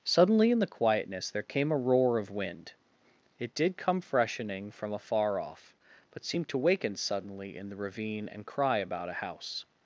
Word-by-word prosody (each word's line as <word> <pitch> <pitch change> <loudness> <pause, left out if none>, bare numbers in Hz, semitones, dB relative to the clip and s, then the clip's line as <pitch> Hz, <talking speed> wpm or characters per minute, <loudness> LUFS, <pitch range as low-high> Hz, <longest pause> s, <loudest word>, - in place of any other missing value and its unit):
Suddenly 220 +6 +7
in 240 - +4
the 200 - +3
quietness 105 -4 0
there 105 - -4
came 140 +2 0
a 155 - +3
roar 125 -2 +4
of 100 -3 -5
wind. 100 -1 -6 0.7
It 120 -1 -7
did 175 +5 +2
come 185 0 +1
freshening 110 - -1
from 105 -1 -7
afar 105 -1 0
off, - - -10 0.4
but - - -13
seemed 170 -2 -2
to - - -1
waken 170 - +2
suddenly 100 0 -4
in 100 +2 -10
the 100 - -11
ravine 105 +2 -6
and 105 0 -13
cry 135 -5 +1
about 90 -2 -5
a - - -6
house. - - -6
110 Hz, 185 wpm, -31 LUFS, 100-140 Hz, 0.7 s, Suddenly